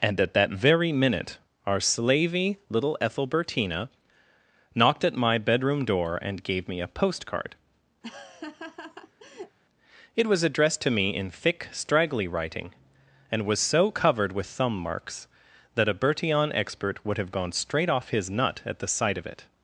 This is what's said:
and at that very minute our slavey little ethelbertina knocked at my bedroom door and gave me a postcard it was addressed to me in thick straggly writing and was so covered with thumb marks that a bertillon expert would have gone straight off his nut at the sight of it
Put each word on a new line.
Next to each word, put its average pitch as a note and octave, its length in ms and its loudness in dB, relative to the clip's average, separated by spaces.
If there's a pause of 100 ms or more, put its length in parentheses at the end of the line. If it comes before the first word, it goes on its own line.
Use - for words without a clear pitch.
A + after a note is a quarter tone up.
and G2+ 180 0
at F#2 140 0
that G2+ 160 6
very D#3+ 420 4
minute C3 460 0 (300)
our G2 120 2
slavey E3+ 760 0 (120)
little C3+ 300 0
ethelbertina B2+ 880 -2 (840)
knocked B2 300 4
at C3+ 100 2
my A#2 240 2
bedroom B2+ 480 0
door F2 360 0
and F#2+ 220 -6
gave F#2 240 -4
me F2+ 140 -6
a F2+ 60 -4
postcard - 680 -4 (2500)
it A3+ 140 2
was F3+ 160 4
addressed D3+ 380 2
to C3 100 2
me G2+ 220 2
in F#2+ 160 -4
thick - 420 -2
straggly D3 560 0
writing E2+ 440 -6 (580)
and A2 160 0
was G#2 120 2
so F3+ 320 2
covered A2+ 400 2
with G2 140 -2
thumb A#2+ 320 -2
marks - 500 -8 (460)
that G#2+ 160 4
a G2 60 0
bertillon D3+ 580 2
expert - 500 -2
would G#2 140 0
have F#2 140 -2
gone F2+ 200 -2
straight E3 380 -2
off C3 200 -2
his F#2+ 200 0
nut A2+ 360 -2
at G#2+ 140 -6
the G2+ 80 -6
sight G2+ 300 0
of E2+ 80 -10
it - 200 -14 (200)